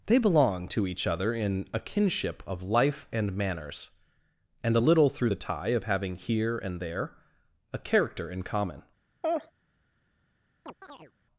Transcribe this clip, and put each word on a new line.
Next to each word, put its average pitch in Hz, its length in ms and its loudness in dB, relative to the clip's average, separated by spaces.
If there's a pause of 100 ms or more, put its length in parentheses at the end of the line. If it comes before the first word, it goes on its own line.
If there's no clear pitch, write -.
They 233 100 6
belong 139 520 4
to 101 180 0
each 90 200 -4
other 95 260 0
in 101 400 0
a 95 60 -2
kinship - 680 -2
of 92 160 -6
life 120 480 0
and 104 240 -2
manners, 87 560 -6 (720)
and 117 120 2
a 117 60 6
little 147 300 6
through 120 200 0
the 104 100 2
tie 87 340 -4
of 120 140 0
having 95 320 -2
here 113 420 -2
and 90 220 -6
there 90 360 -6 (560)
a 120 60 -8
character 120 520 -2
in 92 120 -6
common. 92 440 -4 (2500)